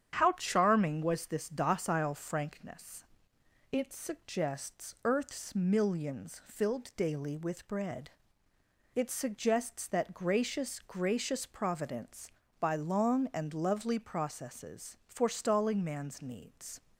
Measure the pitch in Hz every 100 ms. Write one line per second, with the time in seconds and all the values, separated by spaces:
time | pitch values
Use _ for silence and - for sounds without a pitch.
0 | _ - 339 349 - 185 190 220 175 156
1 | 160 165 - 156 - 151 147 185 - 165
2 | 151 147 - 156 151 - - - - -
3 | _ - _ _ _ _ _ 262 269 -
4 | - 311 - - 147 139 - - - -
5 | 226 269 277 - - 202 180 214 208 170
6 | 147 131 - - - - 208 254 247 -
7 | 170 147 143 151 165 - - 202 196 123
8 | 143 _ _ _ _ _ _ _ _ -
9 | 247 - 262 202 233 226 247 - - 185
10 | - - 180 208 240 - 262 - - 185
11 | 180 240 - 262 - - 196 165 151 123
12 | - - - _ _ _ 160 156 156 196
13 | 226 262 262 - 156 156 175 208 226 233
14 | - - 151 - 123 - 80 87 - -
15 | _ - 233 - - 214 220 208 165 147
16 | 143 - 135 113 - _ - - _